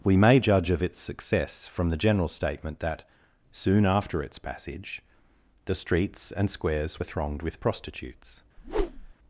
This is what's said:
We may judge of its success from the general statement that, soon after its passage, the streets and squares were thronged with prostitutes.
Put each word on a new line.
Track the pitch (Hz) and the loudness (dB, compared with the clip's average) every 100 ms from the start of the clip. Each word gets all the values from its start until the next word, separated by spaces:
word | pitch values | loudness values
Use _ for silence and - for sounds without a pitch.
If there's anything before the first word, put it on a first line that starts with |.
We | 101 95 | 6 8
may | 107 131 | 8 8
judge | 110 98 85 | 6 4 4
of | 85 | 0
its | 87 - | 0 -2
success | - - - 101 69 - - | -6 -4 -2 0 -2 -6 -8
from | - 87 | -2 0
the | 80 | 2
general | 107 101 82 | 2 2 0
statement | - 80 73 78 78 | -2 -4 -4 -10 -6
that, | 82 76 _ _ _ _ _ | -6 -6 _ _ _ _ _
soon | - - 202 | -4 2 4
after | 202 196 196 85 | 6 2 0 -6
its | 71 - | -6 -10
passage, | - - - 76 - - _ _ _ _ _ _ - | -12 -10 -10 -12 -12 -14 _ _ _ _ _ _ -4
the | |
streets | 92 - 85 98 - - | -4 2 0 0 -4 -8
and | 90 98 | -2 -2
squares | - 85 78 78 - | -2 -2 -2 -4 -6
were | - | -8
thronged | - 76 73 | -4 -4 -4
with | 80 - | -6 -4
prostitutes. | 117 - - - 64 - - - _ - - - 294 - - - | -4 -4 -10 -12 -14 -14 -18 -20 _ -20 -6 -2 -2 -6 -18 -20